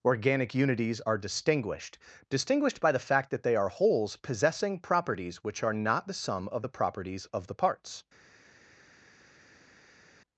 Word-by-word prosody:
Organic 125 0 +3
unities 120 -4 +2
are 110 -1 0
distinguished 105 +6 -1 0.3
distinguished 265 - +1
by 160 - +6
the 130 -3 -2
fact 135 0 +3
that - - -4
they 120 - +3
are 100 - +2
wholes 105 +1 +2
possessing 175 - 0
properties 95 - -1
which 105 -1 -6
are 110 -1 +1
not 110 - 0
the 195 -1 -6
sum 95 0 -4
of - - -5
the - - -6
properties 95 -1 -4
of - - -5
the - - -8
parts. - - -1
120 Hz, 145 wpm, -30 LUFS, 105-145 Hz, 0.3 s, by